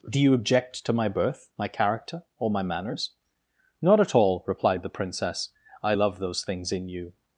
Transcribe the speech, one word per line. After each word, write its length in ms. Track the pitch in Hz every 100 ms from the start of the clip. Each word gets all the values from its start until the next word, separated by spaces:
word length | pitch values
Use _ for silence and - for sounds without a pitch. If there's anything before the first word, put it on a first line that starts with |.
| -
Do 100 | 131
you 140 | 139
object 520 | 131 101 127 - -
to 80 | -
my 140 | 117 107
birth, 420 | 92 104 151 _ -
my 100 | 104
character, 560 | - 104 113 - 170 _ _
or 100 | 113
my 140 | 101
manners?" 480 | 92 85 92 185 - _ _ _ _ _ _ _
"Not 180 | 165 208
at 160 | 196
all," 280 | 123 98 90 -
replied 360 | 92 110 90
the 60 | 87
Princess, 600 | - 95 - 92 - - _ _ -
"I 100 | 104
love 280 | 101 104 92
those 260 | 95 87
things 260 | - 90 90
in 180 | 95 92
you." 240 | 90 87 _ _